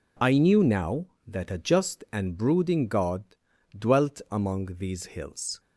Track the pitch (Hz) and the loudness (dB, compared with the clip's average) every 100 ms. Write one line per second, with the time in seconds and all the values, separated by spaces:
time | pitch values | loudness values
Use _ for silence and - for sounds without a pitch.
0 | _ _ 123 139 170 208 165 101 82 131 | _ _ 2 4 6 6 4 2 0 -4
1 | 180 _ - 95 90 90 - 175 180 - | -8 _ -10 -8 -6 -8 0 0 0 -12
2 | - 107 95 85 120 175 175 165 113 107 | -10 -6 -4 -2 0 2 0 -2 0 0
3 | 90 92 - _ _ _ _ 98 107 135 | 0 -4 -10 _ _ _ _ -6 2 2
4 | 143 - - 104 98 95 95 90 95 92 | 2 -4 -6 -2 -2 -2 -6 -6 -6 -6
5 | - 90 73 - - - _ | -10 -12 -12 -10 -10 -10 _